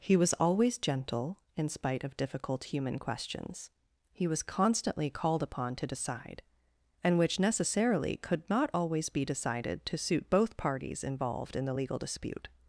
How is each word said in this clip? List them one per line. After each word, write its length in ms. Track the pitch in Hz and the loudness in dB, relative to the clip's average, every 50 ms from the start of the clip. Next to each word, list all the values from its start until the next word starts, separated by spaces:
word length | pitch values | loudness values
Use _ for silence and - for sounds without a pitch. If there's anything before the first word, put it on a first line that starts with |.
| - | 6
He 140 | - 190 | 6 6
was 160 | 175 175 170 - | 6 6 4 4
always 440 | - 165 170 185 202 233 247 240 | 2 4 4 4 4 4 2 2
gentle, 600 | - - 160 139 131 131 - 117 117 123 156 196 _ _ _ _ | 0 -2 0 0 -2 -2 -2 -4 -2 -2 -4 -6 _ _ _ _
in 140 | - 156 147 | -2 -2 -2
spite 340 | - - - 135 131 127 - | -2 -4 -2 -2 -2 -2 -4
of 140 | 135 - | -6 -4
difficult 480 | - 139 135 - 131 - - 131 127 - | -4 -4 -4 -4 -8 -2 -2 -4 -4 -4
human 340 | - - 143 135 127 120 131 | -4 -4 -2 -2 -2 -4 -4
questions 680 | - - 113 - - - - - - - - - - - _ _ _ _ _ _ _ _ _ - | -4 -4 -4 -4 -6 -8 -8 -8 -8 -8 -10 -12 -14 -16 _ _ _ _ _ _ _ _ _ -2
he 60 | 180 | 0
was 160 | 165 160 156 - | 0 0 -2 -4
constantly 680 | - - - 196 226 233 - - - - - 151 143 | -4 2 4 4 4 4 2 -2 -2 -2 -2 -2 -4
called 320 | - - - 160 160 156 | -2 0 0 2 2 2
upon 340 | 147 - - - 123 123 127 | 0 -2 -4 -6 -4 -4 -4
to 120 | - - | -6 -6
decide, 560 | 127 131 - - - 127 110 - - - - _ _ _ _ _ _ _ _ _ _ _ _ - | -6 -4 -6 -4 -4 -4 -6 -8 -12 -14 -14 _ _ _ _ _ _ _ _ _ _ _ _ 2
and 140 | 180 175 | 4 6
which 220 | 170 170 160 - - | 6 4 4 4 2
necessarily 800 | 185 208 - - 175 - - 202 220 247 220 156 131 - - | 2 2 4 2 0 2 2 4 4 4 4 2 2 0 -2
could 300 | - - - 185 156 - - | -4 0 -2 -2 -2 0 0
not 180 | 196 247 302 - | 2 2 2 2
always 380 | - 175 175 160 160 156 156 - | 2 0 0 2 0 0 -2 0
be 160 | _ 147 139 | _ -2 0
decided 580 | 135 139 - - 131 117 120 117 - 87 - - | 0 -2 -2 -2 -2 -2 -2 -2 -4 -6 -4 -4
to 100 | - - | -6 -6
suit 320 | 156 - - 180 147 - _ | -4 0 0 0 0 2 _
both 280 | - 190 226 220 - | 4 4 4 2 0
parties 460 | - - 156 135 131 147 - - - - | -2 -2 -2 -2 -2 -4 -6 -8 -6 -4
involved 520 | 135 135 135 135 123 - - 120 - - | -4 -2 -2 -2 -2 -2 -4 -6 -4 -4
in 100 | - 135 | -2 -2
the 80 | 135 | 0
legal 260 | 127 131 135 131 135 127 | -2 -2 -2 -2 -4 -6
dispute. 520 | - - - - - - - - - - - _ _ | -4 -6 -8 -6 -6 -6 -8 -8 -10 -14 -20 _ _